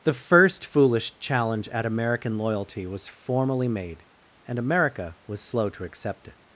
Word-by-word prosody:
The 155 - +3
first 175 +5 +6
foolish 120 -5 +3
challenge 115 -5 -1
at 115 -1 -3
American 115 0 -1
loyalty 100 -3 -4
was 100 +1 -8
formally 130 0 -1
made, 95 -8 -6 0.4
and 120 - -5
America 120 - 0
was 105 -1 -8
slow 110 -2 -1
to - - -13
accept - - -9
it. - - -18
115 Hz, 155 wpm, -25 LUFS, 105-130 Hz, 0.4 s, first